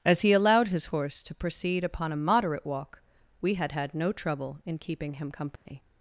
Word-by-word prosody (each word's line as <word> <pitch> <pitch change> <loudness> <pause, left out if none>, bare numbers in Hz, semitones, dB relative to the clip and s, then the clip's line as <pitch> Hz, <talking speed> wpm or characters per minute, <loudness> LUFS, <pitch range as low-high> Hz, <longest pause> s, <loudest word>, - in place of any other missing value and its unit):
As 175 -1 +6
he 210 - +7
allowed 215 +3 +7
his 170 -4 -1
horse 145 -3 -3
to 170 - -10
proceed 180 +2 -1
upon 165 -2 -3
a 150 - -4
moderate 170 -2 +2
walk, 135 0 -7 0.4
we 185 +4 +1
had 145 -6 -3
had 140 0 -4
no 170 +6 0
trouble 145 -5 -5
in 165 -3 -6
keeping 155 -2 -7
him 140 -1 -8
company. 140 -2 -11
160 Hz, 200 wpm, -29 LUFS, 145-180 Hz, 0.4 s, he